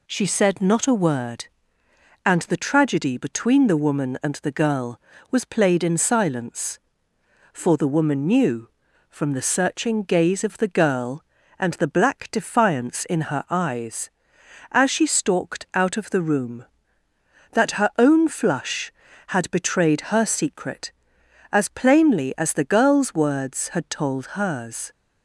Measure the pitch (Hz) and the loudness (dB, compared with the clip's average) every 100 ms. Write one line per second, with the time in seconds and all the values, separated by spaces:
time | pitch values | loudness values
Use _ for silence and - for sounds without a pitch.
0 | _ - 196 - 202 190 190 220 - 233 | _ -4 -2 2 2 2 0 2 2 2
1 | 170 143 120 117 - _ _ _ _ _ | 2 0 -4 -10 -16 _ _ _ _ _
2 | _ _ 208 180 - - - 285 285 170 | _ _ 0 0 0 -4 0 2 2 0
3 | 143 123 - - 226 277 254 156 147 139 | -2 -6 -8 -4 2 4 4 2 0 0
4 | 131 127 147 139 156 135 151 139 120 117 | -4 -4 -6 -4 -8 -2 0 0 -6 -12
5 | _ - _ 254 - - 190 175 175 165 | _ -20 _ -4 -2 0 2 2 0 0
6 | - 233 185 123 120 - - - _ _ | 0 0 0 -4 -10 -10 -10 -12 _ _
7 | _ _ _ _ _ - 190 156 147 156 | _ _ _ _ _ -4 0 2 2 2
8 | 156 139 147 254 214 117 113 _ _ _ | 2 0 2 2 2 0 -8 _ _ _
9 | _ - 147 131 - - 185 - 240 220 | _ -6 -2 -2 -2 0 -2 -2 -4 -4
10 | 190 175 165 190 220 - 208 - 156 131 | 0 2 2 0 -4 -4 -2 2 2 2
11 | 123 143 _ _ _ _ - - 156 175 | -4 -8 _ _ _ _ -4 -2 -2 2
12 | 247 - - 226 - 247 220 135 120 - | 0 0 -8 -8 -2 2 2 0 -4 -8
13 | - 170 151 139 - 180 170 120 117 - | -4 -4 -2 -6 -4 -2 -2 -4 -8 -10
14 | - _ _ _ _ - - - 269 - | -12 _ _ _ _ -20 -2 2 2 2
15 | 311 - - 180 - - - 185 185 - | 0 0 0 -2 -2 -12 -6 -2 0 -2
16 | - 196 160 147 120 120 - _ _ _ | -4 -2 0 -2 -2 -10 -18 _ _ _
17 | _ _ _ _ _ - - 190 208 - | _ _ _ _ _ -2 -2 0 0 4
18 | 254 320 320 - 214 131 - - - _ | 6 6 2 0 -2 -2 -4 -10 -10 _
19 | _ - - 190 175 175 - - 165 151 | _ -20 -4 -4 -2 -4 -2 0 2 2
20 | - 220 220 - 151 - 135 139 - _ | 0 0 0 -2 -4 -6 -12 -10 -16 _
21 | _ _ _ _ - 202 208 - 254 302 | _ _ _ _ -2 0 0 0 4 6
22 | 320 190 131 - 160 - 147 208 277 285 | 6 4 -2 -4 -2 -2 2 4 4 2
23 | 262 165 147 139 131 - - 170 - - | 0 0 0 0 -6 -6 -6 -6 -6 -4
24 | 143 131 - 190 202 135 117 113 - _ | -4 -4 -8 -4 -4 -4 -8 -12 -14 _
25 | _ _ | _ _